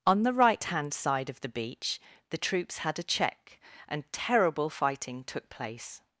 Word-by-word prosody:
On 195 +3 +7
the 250 +1 +4
right 245 -3 +7
hand 150 -3 -1
side 135 -1 0
of 135 - -10
the 135 - -5
beach 115 +1 -4 0.3
the 160 - -2
troops 180 +2 -1
had 155 -1 -2
a 175 - -4
check, - - -1 0.3
and 150 0 -6
terrible 170 -11 +3
fighting 135 -4 -2
took - - -8
place. 115 -3 -9
150 Hz, 175 wpm, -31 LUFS, 130-175 Hz, 0.3 s, On